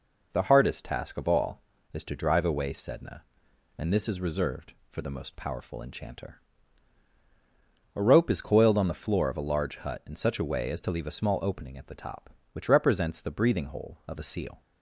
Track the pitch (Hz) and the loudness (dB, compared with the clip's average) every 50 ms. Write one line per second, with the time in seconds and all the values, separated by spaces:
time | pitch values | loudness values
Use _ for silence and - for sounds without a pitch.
0 | _ _ _ _ _ _ - 90 98 - 139 139 120 82 - - - - - - | _ _ _ _ _ _ -2 -2 4 6 6 6 6 4 0 -2 -4 -4 -4 -4
1 | - - - - 71 85 87 71 50 50 - - _ _ _ _ _ _ - 78 | -4 -6 -8 -4 0 2 2 2 2 -2 -6 -14 _ _ _ _ _ _ -8 -8
2 | - - 73 69 78 76 80 87 82 85 76 71 71 69 76 - - - 60 57 | -6 -6 -6 -2 0 2 2 2 2 2 0 0 -2 -4 -4 -6 -6 -6 -8 -10
3 | - - - - - _ _ _ _ _ _ _ _ _ _ - 76 82 95 107 | -12 -14 -16 -16 -18 _ _ _ _ _ _ _ _ _ _ -6 -2 0 2 2
4 | - - 98 90 92 85 80 95 90 69 64 - - - - _ _ _ - - | 2 0 -2 -2 -2 -4 0 0 -2 -2 -2 -6 -12 -18 -20 _ _ _ -10 -8
5 | 69 69 69 67 69 - _ - - 76 65 62 - - - 57 58 64 - - | -6 -6 -8 -8 -10 -12 _ -8 -6 -6 -6 -6 -8 -10 -12 -10 -10 -10 -12 -12
6 | - 57 62 - - - - _ _ _ _ _ _ _ _ _ _ _ _ _ | -12 -12 -14 -14 -16 -16 -18 _ _ _ _ _ _ _ _ _ _ _ _ _
7 | _ _ _ _ _ _ _ _ _ _ _ _ _ _ _ _ _ _ _ 101 | _ _ _ _ _ _ _ _ _ _ _ _ _ _ _ _ _ _ _ 0
8 | 101 110 135 165 165 - 104 - - - 104 107 113 110 104 104 95 90 78 - | 6 8 8 8 8 4 -2 -2 2 6 6 8 8 8 6 4 2 2 0 -2
9 | - - 104 95 78 67 - 73 73 73 76 73 73 71 - - - 73 64 - | -2 0 2 2 2 0 0 -2 -2 0 0 0 0 -2 -6 -8 -8 -8 -8 -8
10 | _ - 76 - - 117 - - 85 71 76 64 60 65 78 85 - 110 87 85 | _ -12 -8 -2 -2 -2 0 0 -2 -2 -2 -2 -2 -2 -4 -4 -2 -2 -2 -2
11 | 76 76 - - 110 104 98 - 87 98 95 - 78 65 67 67 65 - - - | -4 -4 -4 -2 0 0 0 0 0 -2 -4 -4 -10 -12 -12 -14 -14 -14 -14 -12
12 | - - - - _ - - _ _ _ _ - - - 131 151 - 143 107 87 | -10 -10 -12 -12 _ -20 -20 _ _ _ _ -8 2 4 4 6 6 4 2 2
13 | 87 80 80 - - - 73 - 110 123 110 90 71 65 69 58 - - - - | 0 -2 -2 -6 -8 -8 -2 0 2 2 2 0 -4 -6 -8 -10 -10 -10 -14 -16
14 | _ - 80 - - - - 90 73 - - - _ _ _ _ | _ -12 -10 -6 -4 -4 -4 -4 -6 -8 -12 -18 _ _ _ _